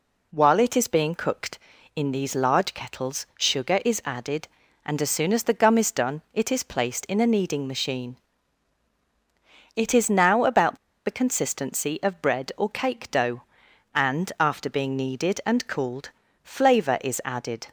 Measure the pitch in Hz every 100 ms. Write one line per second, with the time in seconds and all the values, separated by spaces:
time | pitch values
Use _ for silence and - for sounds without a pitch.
0 | _ _ _ 151 147 170 247 262 - 165
1 | 156 170 - - - - - - - -
2 | 143 135 135 131 127 147 190 - - -
3 | 131 139 - _ - 139 127 190 240 214
4 | - 123 120 151 - _ _ _ - 147
5 | 147 - 156 226 - 214 220 226 214 -
6 | 123 151 _ 214 226 254 - 131 120 -
7 | - 196 233 214 185 147 135 131 - 127
8 | 123 127 _ _ _ _ _ _ _ _
9 | _ _ _ _ _ - _ - 220 247
10 | 220 196 180 220 254 226 170 - _ _
11 | - - 254 - 143 - 135 - 147 156
12 | 196 180 147 123 - - 208 - 262 240
13 | - 135 123 120 _ _ _ _ _ 147
14 | 135 143 190 - 151 - 135 143 135 135
15 | 131 131 170 202 - 240 - - 127 127
16 | - _ _ _ - - 269 240 151 123
17 | 135 - 135 123 127 113 -